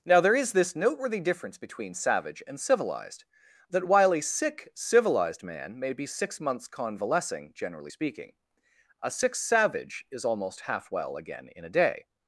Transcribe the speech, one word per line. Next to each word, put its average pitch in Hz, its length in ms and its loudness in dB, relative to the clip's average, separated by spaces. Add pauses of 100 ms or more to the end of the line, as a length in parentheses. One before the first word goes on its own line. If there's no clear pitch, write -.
Now, 175 140 10
there 190 160 6
is 269 180 0
this 180 220 4
noteworthy 240 440 0
difference 165 380 -4
between 101 360 -10
savage 87 540 0
and 135 120 -12
civilized; 101 680 -2 (440)
that 180 180 -2
while 190 260 8
a 156 80 2
sick, - 520 -4
civilized 131 680 2
man 85 360 -10
may 131 140 -4
be 135 120 -6
six - 340 -6
months 131 280 -4
convalescing, 104 880 -4
generally 80 380 -8
speaking, - 460 -8 (680)
a 123 80 -4
sick - 240 -2
savage 156 760 0
is 120 140 -10
almost 104 360 -2
half 110 300 -6
well 73 260 -4
again 80 400 -12
in 85 80 -14
a 82 40 -12
day. 156 360 0 (220)